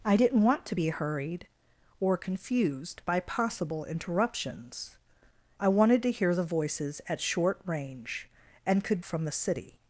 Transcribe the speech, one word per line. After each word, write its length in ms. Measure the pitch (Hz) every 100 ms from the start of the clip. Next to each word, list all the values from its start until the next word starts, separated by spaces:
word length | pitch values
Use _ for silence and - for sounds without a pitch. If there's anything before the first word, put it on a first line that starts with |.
I 140 | 220 202
didn't 260 | 247 247
want 220 | 214 294
to 100 | -
be 160 | 170 160
hurried, 580 | 156 147 151 143 175 - _ _ _ _ _
or 180 | 190 180
confused, 840 | - 185 - 247 185 135 170 -
by 140 | - 180
possible 640 | - - 226 - 156 156
interruptions, 1120 | - 165 - 175 240 - 131 - 123 - - - _ _ _ _ _ _
I 100 | 196
wanted 340 | 196 220 247
to 80 | 247
hear 240 | - 180
the 80 | 175
voices 560 | 165 160 151 - 143 147 -
at 140 | 160
short 400 | - - 175 -
range 640 | 175 160 139 131 110 - - _ - -
and 180 | - 196
could 180 | - 196
from 260 | - 165
the 60 | 156
city. 460 | - - 147 - _